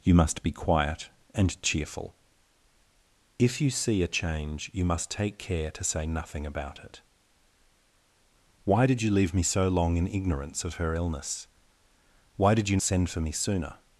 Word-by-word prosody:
You 90 - +7
must 85 -2 +5
be - - -1
quiet 80 0 0 0.2
and 95 -4 +1
cheerful. - - -2 1.2
If 125 +2 +3
you 140 -3 +3
see 120 -7 +1
a - - +2
change 75 -3 -3
you 90 -2 -1
must 85 0 -1
take 105 -1 -3
care 80 -4 -4
to - - -12
say 80 0 0
nothing 80 -1 -6
about 70 -1 -8
it." - - -19 1.6
"Why 130 +2 +6
did 130 -3 +2
you 110 - +2
leave 95 -2 +3
me 90 - +3
so 95 +2 +3
long 85 -2 +2
in 85 +2 +1
ignorance 90 -6 -3
of 85 - -6
her 80 -2 -2
illness? 80 -4 -4 0.9
Why 100 +2 +6
did 110 -3 +1
you 100 - +3
send 90 -4 +2
for 85 - -4
me 80 -1 -3
sooner?" 85 -2 -2
85 Hz, 165 wpm, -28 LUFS, 80-100 Hz, 1.6 s, You